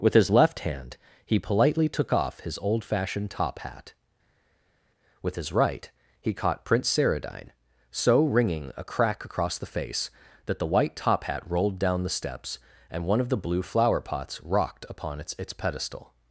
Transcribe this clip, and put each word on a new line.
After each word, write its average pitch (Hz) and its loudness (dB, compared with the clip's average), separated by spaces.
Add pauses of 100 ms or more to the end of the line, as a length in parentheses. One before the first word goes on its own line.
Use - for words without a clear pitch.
With 107 4
his 98 8
left 120 6
hand 67 -6 (300)
he 110 2
politely 147 2
took - -2
off 76 -2
his 80 -8
old 110 0
fashioned 101 -2
top - -4
hat; - -14 (1300)
with - -2
his 78 -6
right 90 0 (280)
he 110 -2
caught - -2
Prince 123 2
Saradine 65 -2 (400)
so 123 4
ringing 104 2
a - -10
crack - 0
across - -2
the - -12
face - -4 (360)
that 98 -4
the 80 0
white 123 2
top - 0
hat 71 -4
rolled 92 0
down 92 2
the 92 -2
steps - -8 (320)
and 85 -6
one 101 2
of 123 -2
the 120 0
blue 87 -2
flower 110 2
pots - -8
rocked 90 -2
upon 73 -8
its - -10
its 95 -8
pedestal. - -6 (160)